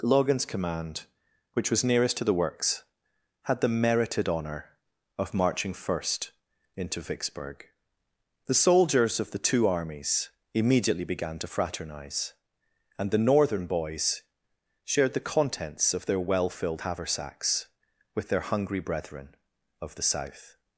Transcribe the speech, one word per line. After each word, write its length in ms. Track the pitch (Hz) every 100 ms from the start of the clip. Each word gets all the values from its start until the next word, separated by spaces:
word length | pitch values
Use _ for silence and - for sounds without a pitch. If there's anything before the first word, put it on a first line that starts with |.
Logan's 420 | 120 139 135 131
command, 600 | - 101 90 82 80 78 - _ _ _ _
which 160 | - -
was 140 | 113
nearest 340 | 123 120 123 -
to 60 |
the 100 | 107
works, 500 | 87 82 - - - _ _ _ _ _ _
had 180 | - 127
the 60 | 120
merited 600 | 113 117 117 113 - 95
honor 500 | 82 76 76 - _ _ _ _ -
of 160 | 98
marching 400 | 98 90 - 98
first 580 | 90 - 82 - - - _ _ _ _
into 260 | - 85 87
Vicksburg. 680 | - 78 - - 71 69 - _ _ _ _ _ _ _ -
The 80 |
soldiers 640 | 131 - 180 170 139 113 -
of 100 | 104
the 100 | -
two 280 | - 123 107
armies 600 | 87 82 76 71 - - _ _
immediately 480 | 113 113 131 110 85
began 340 | 85 90 82 80
to 80 | -
fraternize, 840 | - 87 - 80 76 71 - - _ _ _ _ _ _ -
and 140 | 98
the 60 | 107
Northern 480 | 113 147 143 101 87
boys 560 | 87 78 80 - - _ _ _ _ _ _
shared 300 | - - 131
the 140 | 131 -
contents 680 | - 131 - 78 76 -
of 140 | 90 -
their 120 | 95
well 300 | 90 92 92
filled 320 | - 87 82
haversacks 880 | 92 87 82 - 71 - - - - _ _ _ _
with 140 | - -
their 120 | 95
hungry 380 | - 107 98 98
brethren 560 | 85 80 - 71 69 _ _ _ _ _
of 140 | 80
the 80 | -
South. 560 | - 76 69 - - _ _